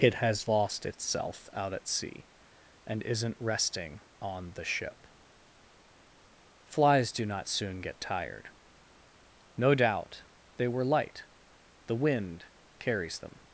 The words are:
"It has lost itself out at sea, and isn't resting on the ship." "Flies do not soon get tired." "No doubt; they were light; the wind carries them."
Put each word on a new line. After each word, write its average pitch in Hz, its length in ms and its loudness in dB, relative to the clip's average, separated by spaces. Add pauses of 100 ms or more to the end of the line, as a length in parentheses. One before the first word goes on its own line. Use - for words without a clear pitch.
"It 120 140 8
has 113 340 0
lost 104 380 0
itself - 680 -6
out 98 200 -4
at - 120 -8
sea, - 380 -6 (640)
and 107 140 -4
isn't 113 360 -2
resting 101 640 -4 (220)
on 92 320 -8
the 85 100 -8
ship." - 420 -6 (1600)
"Flies 143 420 6
do 113 140 -2
not 101 240 -4
soon 92 320 -4
get - 180 -8
tired." 71 480 -6 (1080)
"No 131 160 6
doubt; 110 500 2 (320)
they 123 120 0
were 127 180 0
light; 139 380 0 (600)
the 117 100 0
wind 113 500 0 (340)
carries 98 380 -2
them." - 220 -14 (140)